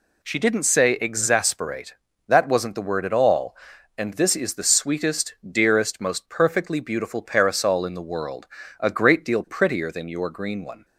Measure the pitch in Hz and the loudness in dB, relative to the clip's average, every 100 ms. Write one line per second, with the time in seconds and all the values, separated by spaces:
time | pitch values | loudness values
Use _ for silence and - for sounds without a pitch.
0 | _ _ - 143 220 214 147 - 123 120 | _ _ -10 -2 0 0 0 4 4 2
1 | 117 113 110 113 - - 80 65 - _ | -4 -4 2 2 2 -4 -8 -8 -14 _
2 | _ _ - 143 139 127 113 104 98 98 | _ _ 4 4 4 0 0 -8 -4 -2
3 | 92 110 127 78 64 - - - _ - | 0 2 4 2 -2 -14 -20 -20 _ -8
4 | 104 98 196 143 120 - - - 143 151 | -8 0 0 0 -4 -4 0 2 0 -2
5 | 156 156 - - 95 98 110 110 107 - | -2 -2 -8 -10 -4 2 4 4 2 -4
6 | 92 90 _ - 165 180 175 156 113 110 | -6 -6 _ 0 2 0 -4 -8 -4 -6
7 | 104 117 - 113 98 92 104 92 90 90 | -4 -8 0 2 2 2 0 0 -2 -8
8 | 82 85 73 65 - - - - 107 104 | -8 -6 -6 -10 -16 -20 -20 -4 -4 4
9 | 113 165 - 113 - - 190 92 80 85 | 4 4 2 -2 -4 -2 0 0 -4 -6
10 | 82 85 90 82 101 104 87 - _ | -8 -6 -6 -6 -8 -8 -12 -16 _